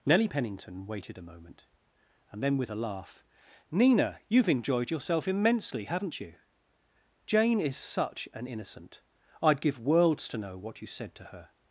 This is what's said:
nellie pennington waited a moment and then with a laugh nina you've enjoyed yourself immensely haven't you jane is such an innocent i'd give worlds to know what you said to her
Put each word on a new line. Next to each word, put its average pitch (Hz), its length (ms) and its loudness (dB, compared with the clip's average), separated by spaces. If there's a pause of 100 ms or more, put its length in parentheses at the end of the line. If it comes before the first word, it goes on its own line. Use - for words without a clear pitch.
nellie 196 220 4
pennington 98 600 -4
waited 104 320 -8
a 92 40 -12
moment 82 460 -18 (640)
and 107 100 -8
then 139 140 2
with 131 140 -2
a 107 60 -6
laugh 104 480 -6 (460)
nina 175 580 4
you've 226 200 6
enjoyed 123 420 2
yourself 165 360 -2
immensely 196 600 0
haven't 185 340 -4
you 85 140 -10 (920)
jane 220 340 4
is 139 160 0
such - 560 -4
an 117 140 -8
innocent 107 560 -10 (400)
i'd 151 200 4
give 139 180 2
worlds 156 500 4
to - 80 -6
know 95 220 -6
what 107 220 -10
you 107 60 -12
said - 300 -10
to 95 80 -16
her 87 240 -16 (220)